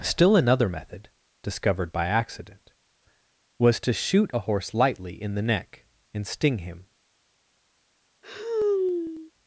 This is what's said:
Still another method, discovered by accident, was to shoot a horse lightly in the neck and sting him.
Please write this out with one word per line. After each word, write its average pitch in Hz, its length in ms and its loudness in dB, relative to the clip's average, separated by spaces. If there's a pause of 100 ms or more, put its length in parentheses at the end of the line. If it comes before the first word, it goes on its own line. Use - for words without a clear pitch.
Still 185 340 4
another 127 320 4
method, 95 420 -8 (340)
discovered 92 480 -2
by 85 160 -2
accident, - 680 -4 (840)
was 120 220 6
to 123 120 0
shoot 202 380 0
a 120 100 -2
horse 101 320 -4
lightly 101 480 0
in 101 140 -6
the 107 80 -2
neck - 440 -2 (280)
and 104 120 -4
sting 135 320 0
him. 87 300 -14 (2500)